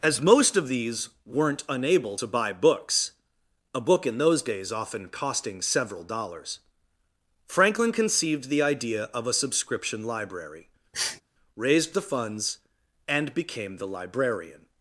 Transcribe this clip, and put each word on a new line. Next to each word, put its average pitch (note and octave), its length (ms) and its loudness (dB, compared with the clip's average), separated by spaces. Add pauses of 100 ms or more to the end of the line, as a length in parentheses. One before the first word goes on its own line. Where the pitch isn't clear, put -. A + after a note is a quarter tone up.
As D#3 160 2
most G3 380 8
of D#3 100 0
these A#2 420 -4 (180)
weren't C#3+ 420 0
unable C3 480 0
to G#2+ 140 -6
buy G#2+ 260 0
books - 600 2 (600)
a B2 80 -2
book E3+ 240 4
in A#2 120 0
those D#3 260 4
days F#2+ 280 -4
often G#2+ 360 -6
costing A2 540 -6
several G2+ 420 -2
dollars F2+ 560 -8 (880)
Franklin G#3+ 440 4
conceived E3 580 0
the D3 120 2
idea A#2 520 0
of A#2 120 -4
a B2 80 0
subscription - 680 -2
library, F#2 680 -8 (880)
raised D3+ 380 4
the G3 80 0
funds, G#2+ 560 -4 (480)
and D3 280 -2
became G#2+ 420 -6
the G2 100 -8
librarian. F#2 760 -4 (180)